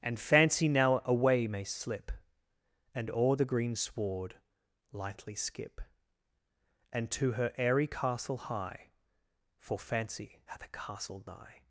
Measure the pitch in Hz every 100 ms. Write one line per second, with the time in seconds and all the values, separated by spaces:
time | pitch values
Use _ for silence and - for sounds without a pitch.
0 | 123 113 - 151 156 - 160 139 131 131
1 | - 123 131 127 113 101 98 - - 98
2 | - - _ _ _ _ _ _ _ 127
3 | 113 117 123 135 131 123 120 113 - -
4 | 101 92 92 - _ _ _ _ _ 101
5 | 98 101 - 104 - - - - - _
6 | _ _ _ _ _ _ _ _ _ 120
7 | 113 - 135 113 120 - 123 131 151 -
8 | 131 120 - 127 - 110 92 - - _
9 | _ _ _ _ _ _ - 104 - 117
10 | 110 - 104 - - - - - - 101
11 | - 196 - 92 110 - _